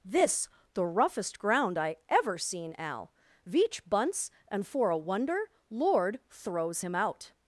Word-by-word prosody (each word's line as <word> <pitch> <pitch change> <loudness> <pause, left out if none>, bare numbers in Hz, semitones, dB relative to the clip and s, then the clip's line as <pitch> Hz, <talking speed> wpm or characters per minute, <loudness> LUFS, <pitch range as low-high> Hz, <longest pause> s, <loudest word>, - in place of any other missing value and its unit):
This 320 - +3 0.2
the 185 -4 0
roughest 215 - +1
ground 205 -4 +3
I 155 0 -1
ever 215 -6 +4
seen 165 -2 -4
Al. 155 -2 -7 0.4
Veach 415 +7 +3
bunts 390 +3 +1 0.2
and 200 -1 -3
for 245 -2 +1
a 165 - +2
wonder 260 - -1 0.2
Lord 235 - +2
throws 170 -1 -3
him 175 0 -4
out. 180 - -1
195 Hz, 145 wpm, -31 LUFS, 170-265 Hz, 0.4 s, ever